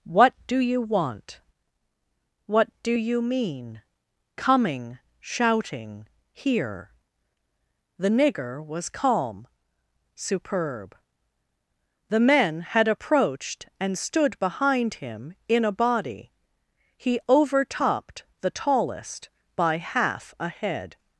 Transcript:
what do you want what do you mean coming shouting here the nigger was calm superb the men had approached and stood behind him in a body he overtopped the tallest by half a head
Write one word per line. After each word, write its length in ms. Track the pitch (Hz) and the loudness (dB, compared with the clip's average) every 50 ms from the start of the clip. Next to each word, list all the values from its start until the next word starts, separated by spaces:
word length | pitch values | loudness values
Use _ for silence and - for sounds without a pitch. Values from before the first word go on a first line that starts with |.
| _ | _
what 280 | 160 165 190 240 262 _ _ - | 2 6 8 8 8 _ _ -6
do 100 | - 247 | -4 0
you 240 | 262 254 240 247 247 | 0 0 0 0 -2
want 600 | 233 214 220 190 160 131 107 101 _ - - - _ _ _ _ _ _ _ _ _ _ _ _ _ _ _ _ _ _ _ _ _ | -2 0 0 0 0 0 -4 -8 _ -18 -20 -20 _ _ _ _ _ _ _ _ _ _ _ _ _ _ _ _ _ _ _ _ _
what 220 | - 208 220 220 - _ _ | 2 2 2 2 2 _ _
do 120 | - 233 | -2 -2
you 300 | 233 233 220 226 240 240 | -2 0 0 -2 -2 -2
mean 600 | 233 240 254 262 240 185 143 127 120 117 113 110 _ _ _ _ _ _ _ _ _ _ _ | -2 -2 -2 -2 -2 -2 -6 -8 -10 -14 -14 -16 _ _ _ _ _ _ _ _ _ _ _
coming 600 | - - - 262 254 233 180 139 127 120 117 123 - _ _ _ _ | -4 2 4 4 4 4 2 -2 -4 -8 -12 -14 -16 _ _ _ _
shouting 880 | - - - - 247 233 226 220 - - 160 120 110 107 104 104 110 _ _ _ _ _ | -14 -12 -2 0 2 2 2 0 -2 -6 -10 -10 -10 -12 -14 -16 -16 _ _ _ _ _
here 600 | _ - - 277 254 208 139 110 101 87 87 _ _ _ _ _ _ _ _ _ _ _ _ _ _ _ _ _ _ _ _ _ _ | _ -6 -2 0 0 0 -2 -4 -8 -10 -14 _ _ _ _ _ _ _ _ _ _ _ _ _ _ _ _ _ _ _ _ _ _
the 100 | - 175 | -2 0
nigger 580 | 202 220 240 285 294 - - 131 123 123 147 156 | 2 4 4 4 2 2 -2 -8 -8 -8 -10 -10
was 220 | 151 151 170 170 | -8 -8 -8 -8
calm 580 | - - - - 269 233 185 139 117 104 92 117 _ _ _ _ _ _ _ _ _ _ _ _ _ _ | -8 -8 -2 2 2 2 2 0 -2 -6 -12 -16 _ _ _ _ _ _ _ _ _ _ _ _ _ _
superb 840 | - - - 202 180 _ - 208 185 165 147 127 110 98 95 - _ _ _ _ _ _ _ _ _ _ _ _ _ _ _ _ _ _ _ _ _ _ | -14 -6 -4 -4 -4 _ -4 -4 -2 -2 -4 -6 -8 -12 -14 -18 _ _ _ _ _ _ _ _ _ _ _ _ _ _ _ _ _ _ _ _ _ _
the 120 | _ 214 220 | _ 2 4
men 420 | 233 254 294 285 220 160 156 165 | 4 6 6 4 2 0 -2 -6
had 260 | 170 - - 226 220 | -10 0 2 2 2
approached 760 | 220 214 _ - - 302 285 233 151 131 - - - - _ - _ _ | 2 0 _ 0 2 4 4 4 2 -2 -6 -10 -12 -12 _ -16 _ _
and 200 | _ 190 196 190 | _ -4 -4 -4
stood 420 | - - - - 320 302 262 208 _ | -4 -6 -2 0 2 2 2 0 _
behind 560 | 190 180 - - 269 277 269 247 240 220 - | -4 -4 -2 0 0 0 2 2 0 -2 -4
him 380 | - - 120 110 107 120 151 180 _ _ | -8 -10 -10 -10 -10 -12 -14 -16 _ _
in 200 | - 226 240 226 | 0 2 2 2
a 60 | 214 | 0
body 600 | 196 - 233 240 240 226 170 135 101 92 - _ _ _ _ _ _ _ _ _ _ _ _ _ _ | 0 0 0 2 2 0 -2 -6 -10 -10 -16 _ _ _ _ _ _ _ _ _ _ _ _ _ _
he 240 | _ - 254 247 240 _ | _ -2 -2 -2 0 _
overtopped 960 | - 262 294 302 254 277 269 - _ - - - 220 143 110 - - - - _ _ _ _ | 4 6 6 6 4 2 0 0 _ -2 0 0 0 0 0 -4 -10 -20 -20 _ _ _ _
the 100 | - - | -6 -4
tallest 760 | _ - - 285 277 247 185 131 98 78 - - - - - _ _ _ _ _ _ | _ -2 0 2 2 2 2 -2 -4 -8 -12 -14 -16 -16 -16 _ _ _ _ _ _
by 240 | - 175 165 160 | 0 0 0 0
half 560 | 165 165 - - 254 214 156 98 - - - - - | -2 -6 -4 -2 0 0 0 -2 -6 -12 -18 -10 -8
a 80 | 165 | -8
head 480 | 175 - - - 202 156 113 92 92 - _ _ _ _ | -8 -6 -6 -4 -4 -4 -4 -8 -10 -14 _ _ _ _